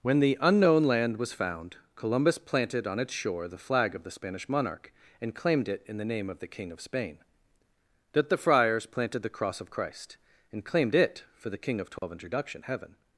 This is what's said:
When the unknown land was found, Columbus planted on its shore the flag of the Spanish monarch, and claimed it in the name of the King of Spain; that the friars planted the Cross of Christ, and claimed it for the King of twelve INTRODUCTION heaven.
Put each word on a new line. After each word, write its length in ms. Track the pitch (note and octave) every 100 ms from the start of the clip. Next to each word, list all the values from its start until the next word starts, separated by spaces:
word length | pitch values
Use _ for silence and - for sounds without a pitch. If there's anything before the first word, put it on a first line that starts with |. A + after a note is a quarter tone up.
When 160 | B2 C#3+
the 180 | C#3 C3
unknown 440 | D#3+ G#3 F#3 D#3
land 320 | D3 A#2 A#2 A2
was 140 | A#2+
found, 460 | - F#2 E2 F2 - _ -
Columbus 420 | A2+ B2 D3+ D#3+
planted 480 | - C#3 G2 B2 G#2
on 140 | G2+
its 120 | B2+
shore 360 | - A2 F2 F2
the 80 | F2
flag 380 | - C3 A2
of 100 | F2+
the 60 | F2
Spanish 380 | - G2 F#2 -
monarch, 440 | C#3+ A2+ E2 - _ _ _
and 140 | A#2
claimed 320 | - F3 D3+ G2+
it 160 | G2 -
in 100 | G#2+
the 80 |
name 240 | G#2+ A2+ G2
of 100 | F2
the 80 | F2+
King 240 | - F2+
of 80 | E2
Spain; 400 | - C3 G2+ D2+ _ _ _ _ _ _ _ _ _
that 160 | D3+ D3
the 80 | F3+
friars 500 | - C#3 A2+ A2+ -
planted 360 | - A#2 B2
the 60 | G#2+
Cross 300 | - G2+ -
of 120 | F#2
Christ, 460 | - F2 - - - _ _ _
and 120 | G#2+
claimed 300 | - F3 B2
it 300 | D3+ E3+ - -
for 140 | _ A2+
the 80 | F#2+
King 240 | - A2
of 80 | F2+
twelve 240 | - F2+
INTRODUCTION 500 | E2+ A2+ B2+ C#3+ C#3
heaven. 320 | - C3 - G2+ _